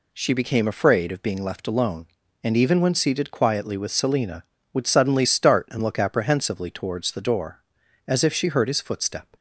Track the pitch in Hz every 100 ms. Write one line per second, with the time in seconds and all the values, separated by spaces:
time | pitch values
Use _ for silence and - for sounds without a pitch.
0 | _ - - 127 120 127 107 - 156 104
1 | 85 92 110 95 95 95 - 113 117 82
2 | 85 _ _ _ 113 113 127 180 180 175
3 | 143 135 139 - 120 107 107 98 98 -
4 | 131 139 107 80 _ _ _ 135 120 147
5 | 131 135 127 - 151 104 - 113 110 110
6 | 98 120 107 147 - 98 87 - 98 87
7 | - 98 113 107 78 - _ _ _ _
8 | - 131 156 - 175 139 113 143 - 104
9 | - 78 - _